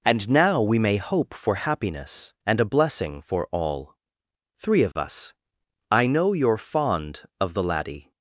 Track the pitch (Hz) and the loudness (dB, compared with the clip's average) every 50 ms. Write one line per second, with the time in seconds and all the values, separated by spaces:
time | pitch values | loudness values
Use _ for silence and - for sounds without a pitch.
0 | _ 113 117 113 98 107 131 147 170 196 190 139 110 104 113 113 110 104 101 101 | _ 2 0 0 0 2 2 4 4 4 2 2 2 2 2 2 4 2 2 0
1 | 92 - 196 175 - _ - - - 113 98 95 - 156 151 _ 117 95 80 71 | -2 -2 -2 -2 -2 _ -8 -4 -2 -2 -2 -2 -2 -4 -4 _ -4 -6 -4 -6
2 | 71 - - - - - _ _ _ 104 110 107 117 101 - 143 156 156 - - | -8 -8 -6 -6 -6 -8 _ _ _ 0 0 2 0 2 2 2 2 2 0 -4
3 | 90 76 73 71 - - 95 90 - _ - 87 82 76 73 69 67 - _ _ | -4 -6 -6 -10 -6 -4 -4 -4 -2 _ -4 -2 -2 -2 -4 -4 -8 -12 _ _
4 | _ _ _ _ _ _ _ _ _ _ _ _ - 208 220 180 117 90 - 76 | _ _ _ _ _ _ _ _ _ _ _ _ -2 2 2 4 2 2 0 -6
5 | 73 - - - - - - _ _ _ _ _ _ _ _ _ _ _ 104 113 | -6 -6 -8 -10 -10 -10 -14 _ _ _ _ _ _ _ _ _ _ _ 2 2
6 | 123 123 139 156 180 196 202 165 135 117 110 107 - - - 156 147 127 95 80 | 4 4 2 2 2 2 2 2 2 2 2 0 -4 -4 -2 0 0 0 0 -2
7 | 76 76 76 - - _ _ _ 98 90 85 101 90 87 85 78 73 - 73 76 | -4 -8 -12 -14 -18 _ _ _ -4 -2 0 -2 0 0 0 -2 -4 -6 -10 -14
8 | _ _ _ _ | _ _ _ _